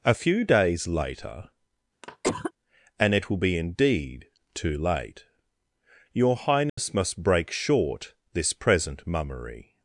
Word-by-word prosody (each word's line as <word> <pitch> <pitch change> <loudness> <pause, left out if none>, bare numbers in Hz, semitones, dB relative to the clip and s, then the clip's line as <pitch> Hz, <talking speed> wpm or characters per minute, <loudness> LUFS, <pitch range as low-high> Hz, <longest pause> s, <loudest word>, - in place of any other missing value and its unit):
A 120 - +5
few 180 - +1
days 85 - +4
later, 75 -6 -6 1.5
and 105 -1 +4
it 100 - 0
will 100 - -1
be 95 -2 +1
indeed 85 - 0 0.3
too 75 -3 -3
late. 85 +3 -3 0.9
Your 125 0 +3
highness 145 -1 0
must 95 -3 -1
break 85 -3 +2
short - - 0 0.2
this - - +1
present 70 +1 +1
mummery." 70 -7 -8
90 Hz, 115 wpm, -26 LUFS, 80-120 Hz, 1.5 s, A